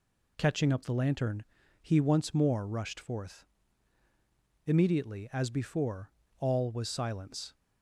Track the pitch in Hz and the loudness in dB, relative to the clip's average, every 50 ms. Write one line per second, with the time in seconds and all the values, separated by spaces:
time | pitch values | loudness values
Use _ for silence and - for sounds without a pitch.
0 | _ _ _ _ _ _ _ - - 151 - - 156 143 135 123 - - 120 123 | _ _ _ _ _ _ _ 2 2 2 2 4 2 2 2 2 0 -2 0 2
1 | 131 139 139 - 131 107 104 101 - _ _ _ _ _ _ _ _ - 160 151 | 2 2 2 0 -2 -2 -2 -6 -8 _ _ _ _ _ _ _ _ 2 2 4
2 | 139 139 151 156 151 - - 151 147 147 127 107 101 101 110 117 104 - - - | 6 4 4 2 2 0 2 2 4 4 2 0 -2 -4 -4 -6 -6 -6 -10 -12
3 | - - 123 110 98 87 - - - _ _ _ _ _ _ _ _ _ _ _ | -10 -8 -8 -8 -8 -10 -16 -20 -20 _ _ _ _ _ _ _ _ _ _ _
4 | _ _ _ _ _ _ _ _ _ _ _ _ _ 151 156 160 180 180 175 147 | _ _ _ _ _ _ _ _ _ _ _ _ _ 2 4 4 6 6 4 0
5 | - 110 104 101 101 120 - 131 131 120 117 139 120 - - 165 143 120 101 92 | -2 -4 -8 -10 -10 -6 -4 -4 -2 -2 -2 -4 -6 -4 -4 -4 -4 -4 -4 -8
6 | 92 _ _ _ _ _ _ _ 135 131 127 127 127 120 110 120 113 - - - | -14 _ _ _ _ _ _ _ -2 0 2 2 0 -2 -4 -4 -6 -4 -4 -4
7 | 123 117 110 95 95 101 - - - - _ _ _ _ _ _ | -4 -4 -4 -6 -8 -10 -12 -12 -12 -12 _ _ _ _ _ _